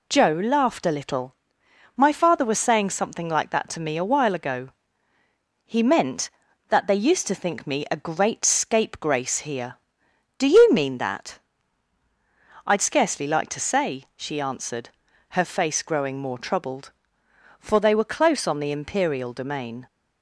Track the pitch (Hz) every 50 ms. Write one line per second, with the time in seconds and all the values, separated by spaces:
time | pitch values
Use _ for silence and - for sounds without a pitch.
0 | _ _ - 285 233 170 156 165 196 233 269 294 269 226 - - - 175 156 143
1 | 139 - 143 131 127 135 _ _ _ _ _ _ _ _ _ _ _ _ _ -
2 | 262 294 294 - 339 339 339 330 277 220 214 - - - 233 214 202 190 - -
3 | 196 - - - 170 165 160 151 - - - 156 - - - 165 165 156 156 165
4 | 180 202 262 285 262 214 185 165 - 147 131 123 131 131 _ _ _ _ _ _
5 | _ _ _ _ _ _ _ _ _ _ _ _ _ _ - 226 226 254 330 302
6 | 165 127 127 - - - _ _ _ _ _ _ _ _ - 196 - - 196 202
7 | 208 285 370 - - - 190 - - 175 160 165 - 151 135 147 147 - - 151
8 | _ 175 160 165 196 220 - _ - - - - - _ 233 220 220 - - -
9 | - 156 139 123 127 - - - - 151 143 127 120 123 - _ _ _ _ _
10 | _ _ _ _ _ _ _ _ 262 277 320 453 480 453 302 175 143 135 131 120
11 | 123 98 98 - _ - - _ _ _ _ _ _ _ _ _ _ _ _ _
12 | _ _ _ _ _ _ _ _ _ _ - - _ - 202 202 - - - 302
13 | 226 185 - - 147 143 156 151 - - - 135 - - - 277 294 214 135 131
14 | - _ _ _ - - 160 147 143 135 127 - - - 123 117 120 - _ _
15 | _ _ _ _ _ _ - 185 170 - - - 175 160 151 - - - 160 147
16 | 139 135 135 139 139 131 123 120 - - 196 185 - 135 131 135 - - _ _
17 | _ _ _ _ _ _ _ _ _ - - _ _ - 220 208 190 214 214 214
18 | 220 - - - 311 339 302 - - 175 151 147 147 147 147 147 147 - - 202
19 | 185 165 143 127 127 120 120 - 127 139 147 139 123 117 113 123 127 _ _ _
20 | _ _ _ _